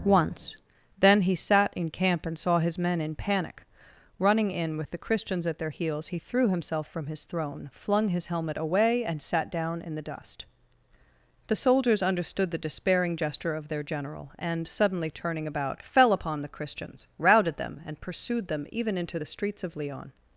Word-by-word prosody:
Once, 195 -5 +3 0.4
then 200 +2 +9
he 185 0 +2
sat 200 +4 +4
in 165 -2 -3
camp 180 -1 +1
and 165 -1 -4
saw 175 +1 +3
his 170 0 0
men 175 -1 0
in 155 0 -3
panic, 195 +3 -2 0.5
running 205 +2 +4
in, 165 -4 -3
with 155 -1 -6
the 175 - -7
Christians 190 -4 -2
at 165 -1 -2
their 160 -2 -3
heels, 155 -1 -3
he 175 -2 -5
threw 245 +6 +1
himself 160 -4 -1
from 160 -3 -7
his 155 -1 -4
throne, 150 -4 -6
flung 210 +1 +1
his 175 -2 -1
helmet 165 -3 -3
away, 215 +10 +2
and 160 -7 -4
sat 160 +1 -1
down 165 0 -3
in 160 -2 -8
the 155 - -6
dust. - - -8 1.0
The 220 - +2
soldiers 250 -5 +4
understood 185 0 0
the 165 - -2
despairing 175 +2 +1
gesture 155 +1 -1
of 155 -1 -7
their 150 -1 -4
general, 145 -2 -7
and, 165 -1 -3
suddenly 180 -4 +1
turning 160 0 -5
about, 145 -3 -4
fell 255 -6 +6
upon 155 -5 -3
the - - -7
Christians, 150 - -5
routed 200 -8 +6
them, 145 - -7
and 155 -1 -10
pursued 210 +3 0
them 150 -3 -4
even 225 -4 -2
into 170 -1 -4
the 155 - -6
streets 205 +3 -4
of 170 -4 -6
Leon. 140 -2 -8
170 Hz, 190 wpm, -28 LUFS, 155-195 Hz, 1.0 s, then